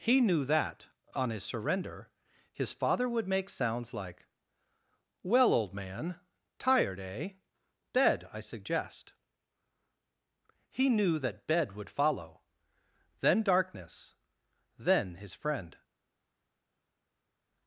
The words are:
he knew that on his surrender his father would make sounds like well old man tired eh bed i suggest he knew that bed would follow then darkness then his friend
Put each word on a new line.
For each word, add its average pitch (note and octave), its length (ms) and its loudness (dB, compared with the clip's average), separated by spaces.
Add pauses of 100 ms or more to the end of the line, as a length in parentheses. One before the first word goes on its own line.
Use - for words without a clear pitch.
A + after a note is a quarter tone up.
he C4 180 4
knew F3+ 260 4
that B2 420 0 (260)
on B2+ 160 0
his A2 140 -4
surrender A#2 680 -4 (400)
his - 220 -4
father F3+ 340 0
would A#3 200 -2
make F#3+ 220 -2
sounds A#2 440 -2
like F#2+ 320 -8 (960)
well A3 320 4
old G#2 220 2
man G2 440 -6 (380)
tired C3 420 2
eh G#2 340 -6 (600)
bed A#3+ 400 2
i A2 60 -6
suggest A2 760 -6 (1600)
he C4+ 180 2
knew G3+ 300 4
that A2 260 -2
bed D#3 280 0
would G2+ 180 -8
follow G2+ 500 0 (760)
then F3+ 240 4
darkness F3+ 720 -2 (600)
then A2+ 420 2
his G2 180 -10
friend A#2+ 420 -4 (1900)